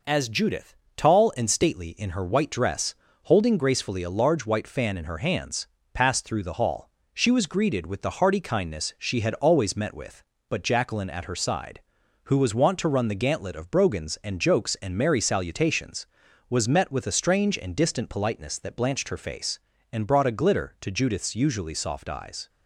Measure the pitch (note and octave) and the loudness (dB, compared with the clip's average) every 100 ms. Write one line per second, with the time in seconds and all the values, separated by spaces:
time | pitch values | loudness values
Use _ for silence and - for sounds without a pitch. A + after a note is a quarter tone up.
0 | - D3 A#2+ A2 G#3 D#2+ - _ _ - | 0 0 0 0 0 -2 -8 _ _ 2
1 | D3 F#3+ A3+ - A2+ - E3+ - E2+ E2+ | 6 8 6 2 -2 2 2 0 -10 -8
2 | G2 F#2 F2+ B2 D#3 A#2+ A#2 D2+ - - | -6 -4 0 0 0 0 0 0 -6 -8
3 | _ _ - F3+ A#3 G#3 C3+ C3 - F#2 | _ _ 4 4 6 4 2 2 -2 -4
4 | F2 G2 C3 E3 A2+ A2 - - A2+ F#2 | -4 0 2 2 0 -2 -2 -2 -2 -4
5 | D#2+ D#2+ B2 C3+ C2 - - _ _ - | -6 -4 -2 -4 -4 -10 -10 _ _ 0
6 | C3 B2 - A2 F2+ D#2+ G#2+ C2+ - _ | 2 0 -2 -4 -4 -2 -2 -2 -12 _
7 | _ - A#3 B3 F#3 F3+ G#3+ G#2 E2 G2 | _ 0 4 4 2 0 0 0 -4 -6
8 | G2 - F#3+ G3 - A2 E2+ D#2 - - | -6 2 2 2 -2 -2 -2 -6 -8 -6
9 | - B2 G#2+ - D3+ E3 G2+ - G#2 D2 | -4 -2 -2 2 4 4 2 -2 -6 -8
10 | A1+ - _ _ _ G#2+ F2 A#2+ B2+ A2 | -14 -16 _ _ _ -6 0 0 0 -4
11 | F#2+ E2 F2 F2+ - E2+ - - _ _ | -6 -8 -8 -6 -4 -4 -8 -18 _ _
12 | _ _ - C#3 C3 G#2+ D#3 F#3+ E3 C3+ | _ _ 0 2 2 4 2 2 0 0
13 | A#2 G2 B2 D3+ F#2 D#2 E2 E3+ G3 F#2+ | 0 0 -2 -2 -6 -10 -2 2 2 2
14 | D#2 - G#2 F#2 D#3+ D#3+ - - G2 F2+ | -6 -8 -6 -2 2 2 0 -6 -4 0
15 | D3+ C3 - G2+ F2 D#2+ D#3+ - - - | 2 2 0 -2 -2 -2 0 0 -6 -14
16 | - _ _ _ _ B2 A2 D#3+ - C3 | -16 _ _ _ _ 0 4 2 2 -2
17 | G#2+ - - G3 G3+ F#3 F#2 F2+ E3 - | -2 -2 2 2 2 -2 -4 0 0 0
18 | G#2 G#2 G#2 - D2+ - - - B2 C3 | -6 -2 -2 -4 -8 -10 -10 -2 -2 -2
19 | - F2 - B1+ - - _ _ _ A2+ | -6 -8 -8 -6 -8 -8 _ _ _ -6
20 | G#2 C#3 C3 A2 F3 B2 C#2 _ - F#2 | 2 4 4 2 2 2 -2 _ -8 -2
21 | C3 F#2+ - G#2 D3+ A2 D#2+ D#2 F2+ C#2+ | 0 0 -4 0 0 0 -6 -6 -6 -6
22 | - C#2 - - - _ | -8 -10 -10 -14 -16 _